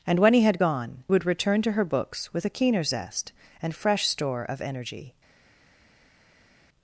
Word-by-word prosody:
And 175 Hz, 0 st, +2 dB
when 215 Hz, +3 st, +8 dB
he 245 Hz, -, +7 dB
had 215 Hz, -4 st, +4 dB
gone, 135 Hz, -8 st, -1 dB
would 190 Hz, -2 st, +3 dB
return 200 Hz, +4 st, +1 dB
to 225 Hz, -, 0 dB
her 215 Hz, 0 st, +1 dB
books 165 Hz, -, -4 dB
with 170 Hz, +3 st, -4 dB
a 205 Hz, -, -1 dB
keener 245 Hz, -9 st, +1 dB
zest 145 Hz, -, -4 dB, 0.3 s
and 165 Hz, -1 st, -5 dB
fresh 205 Hz, +2 st, +1 dB
store 130 Hz, -5 st, -2 dB
of 135 Hz, -, -8 dB
energy. 125 Hz, -1 st, -9 dB
175 Hz, 165 wpm, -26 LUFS, 140-210 Hz, 0.3 s, when